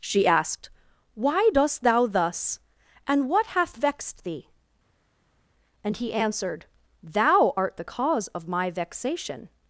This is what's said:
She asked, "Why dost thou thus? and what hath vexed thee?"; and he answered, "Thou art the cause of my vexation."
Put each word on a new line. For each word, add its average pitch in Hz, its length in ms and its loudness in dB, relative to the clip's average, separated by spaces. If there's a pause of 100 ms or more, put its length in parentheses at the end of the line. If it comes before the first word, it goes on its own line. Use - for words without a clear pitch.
She 196 240 2
asked, - 460 0 (420)
"Why 320 380 2
dost 285 320 2
thou 240 240 4
thus? 175 540 -2 (440)
and 277 240 0
what 403 180 2
hath - 280 -2
vexed - 480 -4
thee?"; 156 300 -10 (1300)
and 202 140 -2
he 240 160 -4
answered, 208 500 -4 (400)
"Thou 220 520 4
art 190 200 -2
the 170 60 -10
cause 254 460 -2
of 165 180 -10
my 180 240 -2
vexation." 175 800 -6 (180)